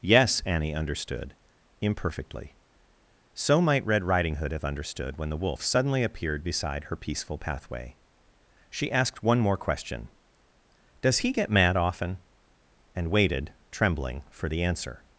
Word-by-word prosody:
Yes, 115 Hz, +6 st, +7 dB
Annie 80 Hz, -4 st, 0 dB
understood, 75 Hz, -1 st, -5 dB, 0.4 s
imperfectly. 105 Hz, -6 st, -4 dB, 0.8 s
So 145 Hz, +4 st, +4 dB
might 145 Hz, -6 st, +4 dB
Red 105 Hz, -2 st, +3 dB
Riding 90 Hz, -4 st, +2 dB
Hood 75 Hz, 0 st, -4 dB
have 80 Hz, -1 st, -5 dB
understood 70 Hz, 0 st, -6 dB
when 75 Hz, -1 st, -4 dB
the 75 Hz, -, -4 dB
wolf 95 Hz, +3 st, -3 dB
suddenly 130 Hz, +1 st, +2 dB
appeared 80 Hz, -10 st, -3 dB
beside -, -, -3 dB
her -, -, -6 dB
peaceful -, -, -6 dB
pathway. -, -, -8 dB, 0.7 s
She -, -, -3 dB
asked 130 Hz, -2 st, +1 dB
one 120 Hz, +2 st, +4 dB
more 100 Hz, -4 st, +3 dB
question, -, -, -5 dB, 0.9 s
"Does 130 Hz, 0 st, +5 dB
he 250 Hz, -, +1 dB
get 225 Hz, -6 st, 0 dB
mad 95 Hz, -3 st, +6 dB
often?" 90 Hz, +1 st, -1 dB, 0.8 s
and 85 Hz, -2 st, -3 dB
waited, 95 Hz, -9 st, +3 dB, 0.2 s
trembling, 70 Hz, -4 st, -1 dB
for -, -, -6 dB
the 80 Hz, +2 st, -2 dB
answer. 90 Hz, 0 st, -3 dB
90 Hz, 140 wpm, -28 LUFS, 75-110 Hz, 0.9 s, Yes